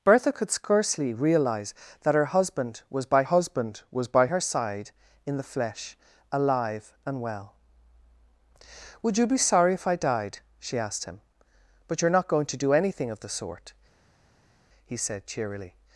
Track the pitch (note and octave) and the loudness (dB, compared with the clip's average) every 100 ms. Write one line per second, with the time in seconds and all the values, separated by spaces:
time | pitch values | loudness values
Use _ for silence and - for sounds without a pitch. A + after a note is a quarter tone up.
0 | - A#3+ D4 - G#3+ - - G#3 G#3 - | 8 6 4 -2 -6 -6 2 2 2 -2
1 | C3+ A2+ D3+ E3 C3 G#2+ G#2 - - - | -4 0 2 4 2 -2 -8 -14 -20 -4
2 | D3+ D3+ C#3+ F#3 F#3 - A#2+ A2+ _ C3+ | 2 2 2 2 0 -4 -6 -8 _ -8
3 | B2+ C3+ C3 F3 F3 C#3 A2+ G#2 _ B2+ | 2 2 4 2 2 -4 -4 -8 _ -6
4 | A#2+ B2+ B2+ F3+ - C#3+ A2+ G2+ G#2 _ | 2 4 4 2 -2 -4 -4 -6 -10 _
5 | _ _ - C#3 - C3+ A2+ G#2 - - | _ _ -6 -6 -6 -4 -4 -6 -16 -18
6 | _ _ _ C#3 C#3 C3 A2+ G#2+ - _ | _ _ _ -2 0 0 -2 -6 -12 _
7 | - C3+ A#2 G#2 G2+ _ _ _ _ _ | -8 -6 -6 -8 -12 _ _ _ _ _
8 | _ _ _ _ _ _ - - - - | _ _ _ _ _ _ -20 -20 -20 -6
9 | A3+ G#3 A#3 C4 - F#3 F3 F#3 F#3+ F3+ | -2 0 2 2 4 4 4 2 -2 0
10 | D3 A#2+ G2+ - _ _ - B2 G#2 - | 0 0 -4 -10 _ _ -6 -4 -4 -8
11 | - F#2+ _ _ _ _ _ _ _ D#3+ | -12 -16 _ _ _ _ _ _ _ -2
12 | E3+ F3+ - D3+ D3 C3 C#3 C#3+ G3 - | 2 2 2 0 0 -2 2 4 2 -4
13 | B2 G#2+ - - F#2 E2+ - _ _ _ | -6 -6 -10 -10 -10 -12 -18 _ _ _
14 | _ _ _ _ _ _ _ _ _ A#2+ | _ _ _ _ _ _ _ _ _ -8
15 | - G2+ - - G#2+ G2+ F2+ _ _ | -6 -8 -8 -6 -6 -6 -12 _ _